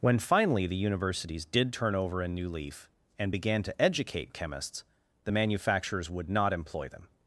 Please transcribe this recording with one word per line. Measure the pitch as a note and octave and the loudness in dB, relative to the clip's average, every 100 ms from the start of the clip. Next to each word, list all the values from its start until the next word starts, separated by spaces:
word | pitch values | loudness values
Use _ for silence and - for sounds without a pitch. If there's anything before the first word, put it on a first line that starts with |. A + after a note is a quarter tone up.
When | B2+ A#2+ | 6 4
finally | - F#3+ G#3+ A2 | 4 4 6 2
the | F2+ | 2
universities | F#2 G#2 F#2+ F#2 F2+ D#2+ D#2+ | 0 0 2 0 -2 -4 -8
did | - A#2+ B2+ | 0 2 2
turn | A#2+ A2+ | 0 0
over | G2 F#2 F2+ | 0 0 -2
a | F2+ | -2
new | F2+ F2+ | -2 -4
leaf | E2 C#2+ - - _ _ - | -6 -8 -12 -20 _ _ -4
and | G2 | -2
began | F#2+ A2 G#2+ | 0 0 0
to | G2+ - | -2 2
educate | F3 E3+ - E2+ B1+ | 2 2 -4 -4 -6
chemists, | - E2 C#2 - - - _ _ _ - | -8 -8 -6 -10 -12 -16 _ _ _ -2
the | |
manufacturers | G#2+ A2 G2+ - G2 - G2 E2+ | 2 2 2 2 0 0 -4 -4
would | F2+ E2 | -6 0
not | G#2 G2+ | 2 2
employ | F2+ D#2+ D#2+ C2+ | 0 -4 -6 -8
them. | E2 F2 _ | -12 -20 _